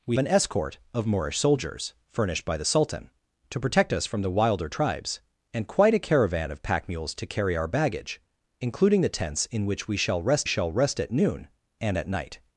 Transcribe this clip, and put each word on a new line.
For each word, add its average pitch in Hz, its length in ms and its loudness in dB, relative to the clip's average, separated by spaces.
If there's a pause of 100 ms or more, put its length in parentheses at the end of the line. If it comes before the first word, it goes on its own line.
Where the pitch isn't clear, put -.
We 120 120 0
an - 100 2
escort 104 520 0 (140)
of 117 120 -2
Moorish 95 340 0
soldiers, 139 560 0 (200)
furnished 92 320 -2
by 82 120 -2
the 76 80 -6
Sultan, - 460 0 (400)
to - 80 -6
protect 131 340 2
us 85 140 -2
from 104 160 -2
the 95 80 0
wilder 98 380 2
tribes, 90 520 -4 (320)
and 110 140 -4
quite 214 260 4
a 214 60 2
caravan 85 520 2
of 71 120 -10
pack 87 260 -2
mules 80 260 -6
to - 120 -10
carry 95 300 -2
our 80 100 0
baggage, 98 540 -4 (400)
including 190 400 4
the 131 80 2
tents 78 380 -4
in 104 200 -2
which 98 220 -4
we 104 80 0
shall 90 260 -2
rest 139 260 0
shall 85 280 -2
rest 131 280 0
at - 120 -4
noon 120 380 0 (320)
and 101 160 0
at 80 120 -2
night. 87 300 -6 (180)